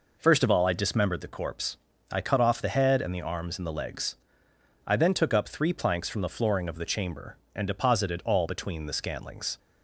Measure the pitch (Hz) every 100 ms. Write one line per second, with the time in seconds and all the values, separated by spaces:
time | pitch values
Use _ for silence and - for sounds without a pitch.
0 | _ _ 165 151 110 95 90 87 101 110
1 | 101 85 - - 80 - - - _ _
2 | _ 95 - 131 117 117 92 139 135 135
3 | 87 90 78 85 85 80 85 78 65 71
4 | - - _ _ _ _ _ _ - 107
5 | 175 185 147 110 - - 160 170 101 87
6 | - 110 90 - 110 98 85 82 82 -
7 | 92 80 - - _ - 98 98 127 113
8 | 95 85 - 98 85 92 - 82 76 -
9 | 90 71 - 55 - - _ _